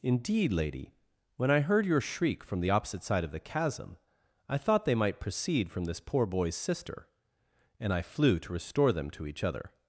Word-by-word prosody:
Indeed, 125 - +2
lady, 75 -6 -3 0.4
when 130 +3 +3
I 145 +1 +7
heard 205 +8 +4
your 160 -6 +3
shriek - - -1
from - - -5
the 90 +2 +1
opposite 100 -3 0
side 90 -4 0
of 80 - -8
the 80 - -7
chasm, - - -4 0.5
I 140 - 0
thought 215 +6 +3
they 125 - +3
might 105 -4 +1
proceed - - -1
from 90 - -5
this 85 0 -5
poor 130 -5 +1
boy's 90 -3 -1
sister, - - -5 0.7
and 100 - -2
I 90 -2 0
flew 135 - +3
to - - -11
restore 85 - +3
them 70 -8 -5
to 80 - -10
each 75 +1 -7
other." - - -4
100 Hz, 200 wpm, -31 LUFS, 85-140 Hz, 0.7 s, I